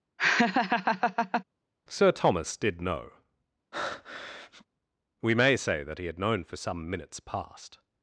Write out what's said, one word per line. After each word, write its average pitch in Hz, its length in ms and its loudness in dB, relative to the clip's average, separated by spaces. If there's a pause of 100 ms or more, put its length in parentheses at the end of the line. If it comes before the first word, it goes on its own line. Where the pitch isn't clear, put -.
(1900)
Sir 190 220 6
Thomas 95 460 0
did 87 240 -2
know. 78 300 -4 (2000)
We 113 120 2
may 127 220 6
say 85 260 0
that 76 180 -10
he 90 80 -6
had 82 120 -6
known 101 240 0
for 87 140 -12
some 85 340 -6
minutes 82 300 -8
past. - 580 -12 (240)